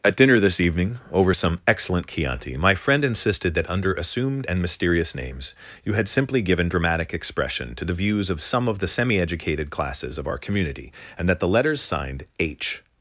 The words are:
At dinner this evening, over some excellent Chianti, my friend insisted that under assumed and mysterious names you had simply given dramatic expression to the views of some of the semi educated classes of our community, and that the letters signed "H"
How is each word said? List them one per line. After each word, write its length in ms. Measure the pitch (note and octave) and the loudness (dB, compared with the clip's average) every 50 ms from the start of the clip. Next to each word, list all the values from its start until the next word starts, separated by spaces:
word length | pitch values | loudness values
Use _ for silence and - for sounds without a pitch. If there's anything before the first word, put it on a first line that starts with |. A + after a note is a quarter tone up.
| - | 2
At 140 | G2+ F#2+ | 2 6
dinner 220 | - C3 C3+ B2+ A2 | 6 6 6 8 6
this 200 | G2 F#2+ F2 - | 4 4 2 4
evening, 380 | F2 F2 D#2 F2 F2+ G2+ B2 A#2+ - - | 2 2 2 2 -2 -2 -4 -8 -12 -2
over 240 | D#2 F#2 F#2+ F#2 F2+ | 2 4 4 4 4
some 260 | - - E2+ E2+ F2 _ | 2 2 0 -2 0 _
excellent 400 | - A2 - - - F#2 F2+ - | 0 2 2 0 0 0 -2 -2
Chianti, 480 | - - - D2 C2 B1 A#1 - - B1+ | -4 -4 -4 -2 -2 -4 -6 -8 -8 -4
my 180 | C2 F2+ G2 G2 | 2 2 2 2
friend 300 | F#2+ - - C#3 D3 C#3+ | 2 2 2 2 2 2
insisted 500 | C3 A2+ - - A2 G2 - - F2+ E2 | 2 2 2 2 2 0 0 0 0 0
that 160 | F2 - - | 0 -2 0
under 220 | F2+ F#2+ F#2 F#2+ | -2 -2 0 -2
assumed 560 | F#2 E2+ E2+ - - B2 B2+ C3+ C3+ C#3 C3 | -2 0 0 0 0 0 0 -2 -2 -4 -4
and 140 | - F2+ F2+ | -2 -2 0
mysterious 540 | F2 E2+ - - F#2 F2 E2+ E2+ D#2+ - - | 0 0 0 0 2 2 2 2 2 0 -4
names 400 | C2+ B1+ B1+ C2 C2 C2 - - - - - - - _ | -6 -8 -8 -8 -8 -10 -10 -12 -14 -20 -20 -20 -10 _
you 80 | - G#2 | -2 0
had 140 | G#2+ G#2+ | 0 0
simply 360 | - - C3+ C#3 C3+ C3+ B2+ G2+ | 2 2 2 0 2 0 0 2
given 260 | F2 F#2 E2+ E2+ E2+ | 2 2 2 2 0
dramatic 460 | F2 F2 E2+ E2+ E2 E2 E2 - - | 0 0 0 0 0 -2 -2 -4 -6
expression 580 | E2 - - - - C2+ C2+ - - C#2 A#1+ A#1 | -6 -6 -4 -2 -2 -2 -2 -4 -6 -6 -8 -8
to 80 | - E2 | -6 -4
the 100 | E2 F2+ | -4 -2
views 340 | E2+ G2 G#2 G#2 G#2 G2 F#2 | -2 0 0 0 0 0 -2
of 100 | F2+ D#2 | -2 0
some 300 | - - - B2 B2 A#2+ | 0 0 0 2 0 0
of 80 | G#2 | -2
the 100 | G2 G2 | -2 0
semi 320 | F2 - - A#2+ B2+ A2 F#2+ | 0 2 2 2 2 2 2
educated 520 | F2 D#2+ F2 D#2+ - - D2+ C#2+ D2+ C#2+ | 0 0 -2 -4 -2 -4 -2 -2 -4 -6
classes 480 | - - D2+ C#2 - - - C2 D2 - | -4 -6 -4 -4 -4 -6 -6 -6 -6 -6
of 80 | C#2 | -4
our 100 | - B1+ | -4 -6
community, 560 | B1 - - G2+ G2+ F2+ D2 C2+ C2 B1+ - _ - - - - | -6 -6 -4 -2 -2 -2 -2 -4 -10 -12 -16 _ -20 -20 -18 -8
and 100 | - E2+ | -2 0
that 120 | F2+ F2+ E2 | 0 2 2
the 80 | F#2 | 2
letters 340 | F2 G2 A#2 C3+ D#3 D3+ C#3 | 2 4 4 4 2 0 0
signed 460 | - - - C#2+ C#2 C2+ C2+ C2+ - _ _ - | -2 -2 -2 -2 -4 -6 -8 -10 -12 _ _ -4
"H" 440 | F2+ D#2 C#2+ _ - - - - _ _ _ _ | -4 -4 -2 _ -2 -2 -2 -6 _ _ _ _